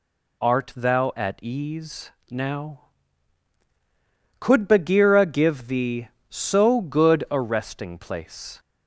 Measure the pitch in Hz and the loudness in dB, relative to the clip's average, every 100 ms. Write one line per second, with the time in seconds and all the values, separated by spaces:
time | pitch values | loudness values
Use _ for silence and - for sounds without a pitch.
0 | _ _ _ _ 120 127 - 127 123 127 | _ _ _ _ 0 0 -2 -4 0 0
1 | 131 - 98 - 113 135 147 160 156 - | -2 -4 -6 -6 -10 -8 -8 -10 -12 -18
2 | - _ _ 127 135 143 151 139 _ _ | -20 _ _ -8 -6 -6 -10 -16 _ _
3 | _ _ _ _ _ _ _ _ _ _ | _ _ _ _ _ _ _ _ _ _
4 | _ _ _ _ - 254 196 208 151 196 | _ _ _ _ 2 2 6 2 4 4
5 | 202 202 190 143 160 139 117 127 123 120 | 6 4 4 2 0 0 -6 -4 -2 -6
6 | 117 _ _ - - 196 220 247 170 143 | -10 _ _ -12 0 2 4 2 0 2
7 | 160 160 156 143 113 110 - - 92 87 | 4 4 0 -4 -2 -4 -4 -12 -10 -12
8 | - 87 80 - - - _ _ | -10 -10 -10 -18 -18 -20 _ _